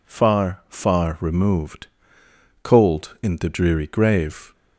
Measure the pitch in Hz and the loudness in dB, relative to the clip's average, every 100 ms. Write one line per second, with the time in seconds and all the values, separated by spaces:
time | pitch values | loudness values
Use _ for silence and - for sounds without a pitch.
0 | _ - 113 104 95 92 _ - 104 90 | _ 0 2 2 -2 -6 _ -4 0 0
1 | 82 80 82 87 101 90 73 - - _ | -2 -4 -4 0 0 -2 -4 -14 -20 _
2 | _ _ _ _ _ _ - 120 101 78 | _ _ _ _ _ _ 4 4 4 0
3 | - - 101 85 85 - 87 80 76 - | -8 -8 -6 -4 -6 0 0 0 -4 0
4 | 110 101 76 - - _ _ | 2 2 -2 -10 -20 _ _